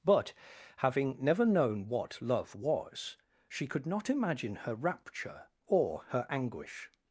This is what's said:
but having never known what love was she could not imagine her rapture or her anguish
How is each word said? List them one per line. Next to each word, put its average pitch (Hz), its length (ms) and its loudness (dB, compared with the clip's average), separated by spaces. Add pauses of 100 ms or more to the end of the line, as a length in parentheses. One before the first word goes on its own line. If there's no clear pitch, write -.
but 165 300 4 (440)
having 135 460 0
never 175 220 4
known 123 420 4
what 113 340 -4
love 117 340 0
was - 640 -4 (320)
she - 180 -6
could 143 200 -4
not 208 220 -2
imagine 170 480 0
her 117 180 -6
rapture - 760 -6 (160)
or 123 440 2
her 123 200 0
anguish 127 640 -6 (200)